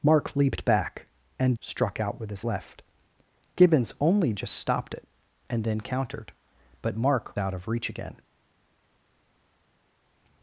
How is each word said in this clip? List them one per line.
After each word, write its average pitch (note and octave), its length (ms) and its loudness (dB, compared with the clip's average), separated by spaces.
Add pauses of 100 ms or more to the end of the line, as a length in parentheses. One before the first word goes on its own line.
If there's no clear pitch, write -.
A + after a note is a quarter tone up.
Mark D3+ 320 2
leaped C#3+ 300 0
back, G#2 420 0 (320)
and B2+ 200 2
struck - 400 -4
out G#2+ 200 -2
with G#2+ 100 -8
his G#2 160 -8
left; - 380 -6 (720)
Gibbons D#3+ 440 6
only D#3+ 340 2
just - 220 -4
stopped - 380 -4
it - 140 -14 (420)
and A2+ 140 0
then A2 160 0
countered, - 520 -6 (500)
but A2 140 -2
Mark B2 420 0
out F#2+ 160 -2
of F#2 140 -8
reach A2+ 200 -2
again. - 280 -10 (2250)